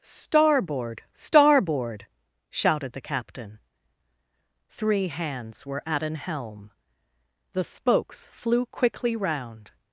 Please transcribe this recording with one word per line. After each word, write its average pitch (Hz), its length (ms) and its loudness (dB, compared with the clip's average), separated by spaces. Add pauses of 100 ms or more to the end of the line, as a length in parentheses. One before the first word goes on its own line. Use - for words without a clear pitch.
"Starboard, 185 1000 0 (100)
starboard!" 165 920 4 (420)
shouted 143 440 0
the 135 80 -10
captain. 120 580 -8 (1080)
Three 202 420 0
hands 135 560 -6
were 139 200 -6
at 156 160 0
an 156 140 -2
helm. 117 560 -8 (800)
The 185 100 0
spokes - 680 -2
flew 240 340 0
quickly 240 500 -2
round. 131 560 -6 (220)